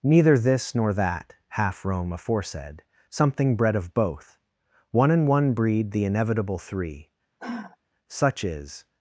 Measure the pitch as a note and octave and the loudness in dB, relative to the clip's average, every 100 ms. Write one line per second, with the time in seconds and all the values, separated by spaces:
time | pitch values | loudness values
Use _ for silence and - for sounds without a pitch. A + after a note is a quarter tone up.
0 | C3+ E3 D#3+ C3+ B2 C3 - A#2+ A2 G2 | 6 6 6 4 4 0 -2 -2 0 0
1 | F#2 F2 - - _ - G2+ - F#2+ F#2 | -2 -2 -10 -20 _ -2 -2 -2 -4 -4
2 | F2 E2+ - A2 F#2 D#2 C#2+ D#2 _ _ | -4 -8 -4 -4 -4 -12 -14 -16 _ _
3 | _ - D3 - C3+ A2 A2+ G#2 F2 - | _ 0 0 2 0 2 2 0 -2 -2
4 | G2+ C#2+ - _ _ _ _ _ _ A2+ | -2 -4 -16 _ _ _ _ _ _ 2
5 | C#3 E3 D3 C#3+ C#3+ A2+ A2+ G#2+ G#2+ G#2 | 4 4 4 2 2 2 0 0 0 -2
6 | G2+ G#2 A2+ A2 G2+ F2+ - G2 E2+ D2 | 0 0 0 -2 -2 -6 -6 -6 -6 -10
7 | - _ _ _ A#3+ A#3+ G3 _ _ _ | -20 _ _ _ -12 -12 -12 _ _ _
8 | _ - C#3+ - F#2 D2+ C#2+ - _ _ | _ -2 -2 -2 -8 -8 -12 -18 _ _